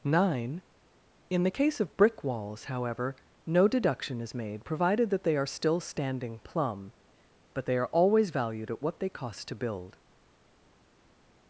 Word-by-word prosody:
Nine, 160 -1 +2 0.7
In 180 -1 +2
the 185 - +3
case 290 +6 +1
of 200 -9 -1
brick 215 +3 +5
walls, 105 -5 -5
however, 125 0 -3 0.3
no 175 +4 +6
deduction 170 - 0
is 115 -1 -7
made 110 -3 -7
provided 185 +8 +2
that 190 -1 0
they 160 -3 +3
are 135 -1 +1
still 160 +5 0
standing 130 -7 -5
plumb, 110 - -4 0.6
but - - -5
they 125 - +2
are 125 -1 +1
always 195 +4 +5
valued 115 -6 -3
at 115 - -5
what 160 +3 -3
they 190 -1 -2
cost 120 - -9
to - - -7
build. 100 -7 -6
140 Hz, 155 wpm, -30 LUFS, 120-180 Hz, 0.7 s, no